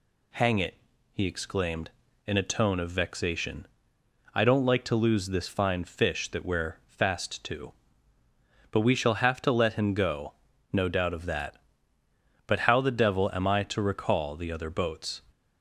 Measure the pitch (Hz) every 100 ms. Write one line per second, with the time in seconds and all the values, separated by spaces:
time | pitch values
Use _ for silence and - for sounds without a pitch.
0 | _ _ _ - 120 107 85 - _ _
1 | _ - 92 - - 98 87 80 82 _
2 | _ _ - 101 92 - 107 90 87 90
3 | 87 - 90 82 - 69 - _ _ _
4 | _ _ _ - 107 139 127 127 - 113
5 | 113 107 95 92 - - 98 90 85 -
6 | 107 - - 85 90 87 80 - _ -
7 | 101 90 - - - 80 62 _ _ _
8 | _ _ _ _ _ _ _ 110 113 127
9 | 123 104 123 127 - 117 113 107 104 98
10 | 92 73 71 _ _ _ _ 101 92 92
11 | 90 85 87 76 73 - _ _ _ _
12 | _ _ _ _ - 101 - 123 135 117
13 | 110 95 98 92 95 101 98 - 101 98
14 | - 92 73 76 85 82 82 80 87 78
15 | - - _ _ _ _